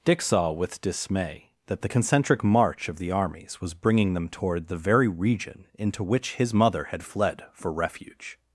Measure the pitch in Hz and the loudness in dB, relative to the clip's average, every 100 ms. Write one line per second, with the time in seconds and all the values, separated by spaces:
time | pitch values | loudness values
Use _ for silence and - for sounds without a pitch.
0 | - 170 - 101 82 78 90 - 98 - | 2 0 2 2 2 0 -4 -2 -4 -4
1 | - 98 85 76 _ _ - 101 101 120 | -4 -2 -2 -8 _ _ -8 -6 -2 0
2 | - 143 139 147 104 113 101 - - 85 | 2 2 4 2 4 4 4 0 -10 -6
3 | 87 95 95 - - - 87 82 113 113 | -2 0 0 -4 -16 -10 -10 0 2 4
4 | 98 90 85 - 95 87 80 87 87 117 | 4 0 -4 -4 -4 -4 -6 -4 2 4
5 | 120 85 104 110 - - - - 107 - | 4 0 0 0 -4 -14 -20 -4 -4 -2
6 | 95 127 - - 120 107 113 85 73 85 | -2 -2 -2 -4 0 4 4 2 -6 -10
7 | - 98 98 - - - 90 80 82 - | -8 -2 -2 -2 -16 -8 -6 -2 -4 -4
8 | - - - - _ | -20 -18 -20 -20 _